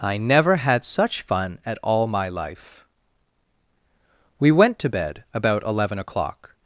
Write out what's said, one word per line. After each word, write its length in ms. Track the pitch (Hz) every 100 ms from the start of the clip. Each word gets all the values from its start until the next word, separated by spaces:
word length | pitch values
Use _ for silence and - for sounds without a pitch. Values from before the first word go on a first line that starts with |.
I 140 | 101 101
never 380 | 110 143 160
had 280 | 185 131 120
such 380 | - - 226 -
fun 380 | - 95 92 90
at 140 | - 113
all 240 | 107 110 113
my 200 | 101 95
life." 600 | 90 76 80 - - _ _ _ _ _ _ _ _ _ _ _ _ _ _ _ _
We 120 | 147
went 280 | 156 226 233
to 100 | 135
bed 340 | 101 78 76 _
about 280 | 113 110 104
eleven 360 | - 107 101 98
o'clock. 560 | 95 101 76 - - _